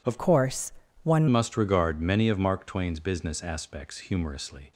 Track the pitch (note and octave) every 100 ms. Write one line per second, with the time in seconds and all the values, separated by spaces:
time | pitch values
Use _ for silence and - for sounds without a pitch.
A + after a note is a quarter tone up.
0 | - - - D#3 C3 - - - _ _
1 | D#3+ D#3+ D#3 A#2+ A2+ - G2+ F#2+ E2 D#2
2 | E2+ G2+ A2+ G2 F#2+ F#2+ - G2 F2+ D#2+
3 | F#2+ F2+ D#2+ D#2 F2 D#2+ - - - -
4 | - F#2+ D#2+ C2+ - C2+ C#2